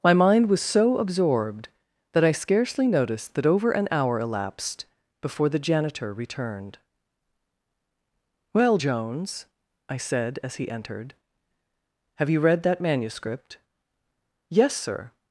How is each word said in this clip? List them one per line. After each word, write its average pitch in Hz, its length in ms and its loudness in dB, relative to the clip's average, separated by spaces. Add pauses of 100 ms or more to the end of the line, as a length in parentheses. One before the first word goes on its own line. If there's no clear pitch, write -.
My 175 120 6
mind 202 340 6
was 190 120 2
so 233 360 2
absorbed 135 720 0 (440)
that 160 100 4
I 160 80 6
scarcely 240 560 0
noticed 123 480 0
that 139 100 -2
over 202 260 4
an 202 200 -2
hour 131 280 0
elapsed 107 640 -6 (360)
before 151 260 -2
the 147 120 0
janitor 151 520 -2
returned. 104 680 -10 (1700)
"Well, 226 280 4
Jones," 131 680 -4 (420)
I - 80 -6
said 123 440 -4
as 127 140 -10
he - 160 -8
entered, 113 440 -12 (1000)
"have 147 140 0
you 160 100 2
read 165 240 4
that 180 180 0
manuscript?" 117 760 -4 (960)
"Yes, 233 260 2
sir." - 360 -10 (180)